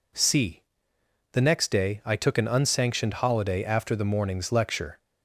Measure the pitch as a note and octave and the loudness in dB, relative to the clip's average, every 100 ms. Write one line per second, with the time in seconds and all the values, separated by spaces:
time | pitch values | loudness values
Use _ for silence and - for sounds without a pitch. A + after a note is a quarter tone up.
0 | _ - - D3+ G2+ - _ _ _ _ | _ -2 2 2 0 -6 _ _ _ _
1 | _ _ _ B2 C3+ E3 - G#2+ F#2+ G#2 | _ _ _ 2 4 2 2 2 0 -2
2 | - A2 - - A2 B2 C#3+ - B2 - | -4 0 0 0 0 0 0 0 0 0
3 | A2 G2+ B2 A#2 G2+ F#2 G#2 A2 - G#2+ | -4 -2 0 0 0 -2 0 -2 -2 -2
4 | G#2 G#2 G2 F#2 F2+ A#2 A2 - D#2 - | 0 0 -2 -4 0 0 0 -6 -8 -14
5 | _ _ | _ _